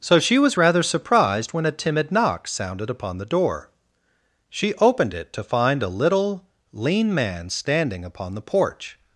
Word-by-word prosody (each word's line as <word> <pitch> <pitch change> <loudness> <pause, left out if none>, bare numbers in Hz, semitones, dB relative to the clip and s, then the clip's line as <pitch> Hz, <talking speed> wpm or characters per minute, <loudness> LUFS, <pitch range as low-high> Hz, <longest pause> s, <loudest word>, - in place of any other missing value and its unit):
So 175 -1 +5
she 235 - +4
was 280 -9 +3
rather 175 0 +5
surprised 165 - +2
when 165 -1 -3
a 155 - +1
timid 155 +1 -2
knock 230 +2 +1
sounded 100 +2 -6
upon 105 -7 -7
the 100 - -9
door. 175 - -2 0.8
She 205 +1 -2
opened 225 - +3
it 85 -1 -11
to 110 - -7
find 125 +4 +1
a - - -2
little, 195 - 0 0.3
lean 195 - 0
man 90 - -3
standing 140 - -2
upon 90 +2 -11
the 105 - -10
porch. - - -2
150 Hz, 170 wpm, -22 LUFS, -, 0.8 s, So